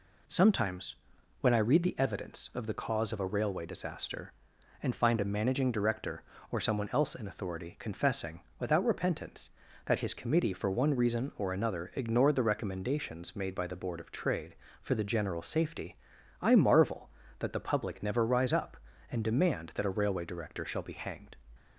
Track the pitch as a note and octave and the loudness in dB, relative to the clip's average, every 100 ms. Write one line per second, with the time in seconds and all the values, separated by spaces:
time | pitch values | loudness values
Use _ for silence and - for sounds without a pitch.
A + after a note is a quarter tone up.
0 | _ _ _ - G#3 - G2+ F#2 - - | _ _ _ 6 6 6 0 -2 -10 -14
1 | _ - _ - B2+ A#2 G#2+ D#3 E3+ - | _ -20 _ 0 2 4 4 4 4 0
2 | C3 G#2+ - - - - A2 - - A2 | -2 -2 -6 -10 -8 -6 -6 -6 -2 -2
3 | A2 G2 F#2+ G2+ G#2+ F#2 E2 E2 D#2 E2 | 0 -2 -2 0 0 -2 -6 -6 -8 -6
4 | - F2 E2 - - _ - - C#3 - | -6 -6 -10 -18 -20 _ -20 -6 -4 2
5 | A#2+ A2+ G2+ G#2 A2+ C3 C3 G#2+ G#2 G#2+ | 2 2 0 0 0 2 0 2 0 -2
6 | F2 D#2+ - - - A2+ - G#2+ G#2 B2+ | -6 -8 -12 -20 -6 -2 0 0 0 0
7 | D3 C3+ G#2 - F#2 E2 E2+ - - - | 0 -2 -8 -6 -6 -6 -8 -8 -8 0
8 | C#3+ - D#2 E2+ - - B2 D#3 A3+ - | 0 0 -4 -10 -18 -8 0 2 2 0
9 | F#3 D#3 - - - - - - - A#2+ | 0 -2 -6 -8 -12 -16 -20 -16 -2 0
10 | A2 - A#2 D#3+ A#2+ F#2 G2+ F#2+ D3+ C3 | 0 -4 0 2 2 0 0 2 2 4
11 | A#2+ A#2 C3 - F#2+ F#2 A2+ F2+ F2+ - | 2 2 -4 -2 -2 0 0 -2 -6 -6
12 | A2+ A#2 C#3 C#3 A2 G#2 G2+ F#2+ G2+ D3 | 0 4 4 4 2 0 -2 -2 -2 -2
13 | - E2 F2 G2+ F#2+ F#2+ F2+ F2+ F#2 E2+ | -4 -8 -8 -4 -4 -2 -4 -4 -4 -6
14 | - - C#3+ G2+ E2+ - - - - A2+ | -8 -4 -2 -2 -4 -16 -20 -20 -2 -2
15 | G2+ A2+ G2+ E2+ - D#3 D#3+ - E2+ - | 0 0 0 -2 0 0 0 -4 -10 -12
16 | - - - - F#3+ A#3+ A2+ C3+ D3+ - | -20 -20 -20 -4 4 6 8 6 6 0
17 | - - - - A2+ - - C#3 F#2+ - | -12 -20 -20 -6 -4 -4 -2 -2 -2 -4
18 | G#2 A2 A2+ B2 B2+ D3+ G#2 - - - | -2 0 2 2 2 0 -2 -16 -20 -20
19 | - A#2+ A2 A#2+ F3+ F2+ E2 - G#2 G2 | -6 -2 0 2 2 0 -6 -2 -2 2
20 | G#2 F#2 F2 E2+ D#2 - E2 G2+ F2 E2 | 0 0 -4 -6 -8 -8 -6 -6 -6 -8
21 | G2 E2 - - - - - | -8 -10 -14 -20 -20 -20 -20